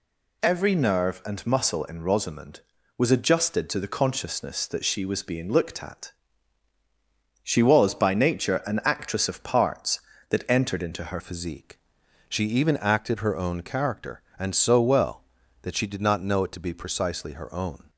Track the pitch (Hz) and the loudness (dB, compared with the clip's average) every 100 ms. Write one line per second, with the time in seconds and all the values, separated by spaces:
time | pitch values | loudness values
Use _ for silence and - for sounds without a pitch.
0 | _ _ _ _ - 175 202 180 117 92 | _ _ _ _ 0 2 2 4 4 4
1 | 90 - - 104 - 131 - 80 71 82 | 2 -2 -8 -6 0 0 2 -2 -4 -4
2 | 82 104 92 76 69 - _ _ _ - | 0 0 0 -10 -14 -18 _ _ _ -2
3 | 120 127 107 165 - 90 78 101 95 - | 4 4 4 4 4 -2 -2 -4 -4 0
4 | 135 - 85 - 71 - - - - - | 0 0 -6 -8 -8 -8 -6 -4 -2 -2
5 | 95 95 - 82 85 139 190 - - - | -2 -4 -4 -6 0 0 0 -8 -14 -14
6 | - _ _ _ _ _ _ _ _ _ | -18 _ _ _ _ _ _ _ _ _
7 | _ _ _ _ - - 117 147 98 - | _ _ _ _ 0 4 8 8 6 4
8 | 98 98 139 92 - 92 - 107 - - | 2 4 2 0 0 -2 0 -2 0 -2
9 | - 107 - - - 127 98 - - - | -4 -4 -4 -6 0 2 2 -2 -8 -8
10 | _ - _ - - 127 131 85 85 76 | _ -20 _ -2 2 0 2 -2 -4 -6
11 | 82 87 - 87 87 71 _ - _ _ | -8 -8 -8 -8 -8 -10 _ -20 _ _
12 | _ _ _ - 107 120 160 151 104 107 | _ _ _ -2 0 2 2 2 2 0
13 | - 110 107 85 90 87 - 131 139 - | 0 -2 0 -2 -2 -4 -4 -2 -2 -4
14 | - - _ - 95 - - 120 117 135 | -10 -14 _ -8 -4 0 4 4 4 2
15 | 69 - _ _ _ _ 92 - 104 98 | 2 -4 _ _ _ _ -8 -4 -4 0
16 | 104 101 95 101 95 90 87 82 90 - | 0 2 2 2 0 -2 -6 -6 -8 -2
17 | 90 85 76 73 76 87 92 71 - | -2 -2 -10 -10 -8 -4 -6 -6 -18